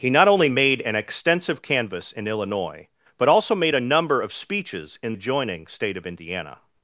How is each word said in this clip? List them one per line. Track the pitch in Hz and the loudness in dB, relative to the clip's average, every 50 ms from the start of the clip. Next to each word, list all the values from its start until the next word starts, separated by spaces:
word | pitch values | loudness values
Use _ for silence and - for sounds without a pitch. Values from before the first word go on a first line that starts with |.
He | 127 127 | 0 4
not | 127 151 185 | 6 6 8
only | 202 202 190 165 143 | 8 6 6 4 2
made | 127 135 135 139 135 117 | 4 2 2 2 2 0
an | - 117 107 | -2 -2 -2
extensive | 107 107 - - - - 165 170 175 - - 151 - | -2 -4 -4 -12 -2 0 0 0 2 0 -4 -6 -6
canvass | - - 143 127 117 101 92 87 - - | -4 -2 -2 -2 -2 -4 -6 -10 -10 -10
in | - 113 104 | -12 -8 -6
Illinois, | 107 110 107 101 98 104 98 92 80 78 78 76 _ _ _ _ _ _ _ | -4 -4 -4 -4 -2 -2 -4 -4 -6 -8 -14 -20 _ _ _ _ _ _ _
but | 123 135 | 4 6
also | 165 214 202 - 226 | 6 6 4 0 -2
made | 190 165 156 147 | 0 0 0 0
a | 131 | 0
number | 123 123 143 160 170 151 143 123 | 0 2 2 2 2 2 0 -2
of | 107 101 | -2 -4
speeches | - - - - 196 208 180 - - 87 76 76 - - | -8 -12 -10 -6 -8 -8 -6 -8 -12 -12 -12 -12 -16 -10
in | - 117 | -8 -8
adjoining | 110 98 95 120 131 143 131 107 90 80 80 | -8 -6 -4 -4 -2 -2 -2 -4 -6 -10 -12
State | - - - 117 104 95 | -16 -8 -6 -6 -4 -4
of | 92 82 | -6 -8
Indiana. | 90 87 82 82 82 92 - 78 73 62 _ _ _ _ _ | -10 -12 -12 -10 -8 -8 -8 -8 -10 -16 _ _ _ _ _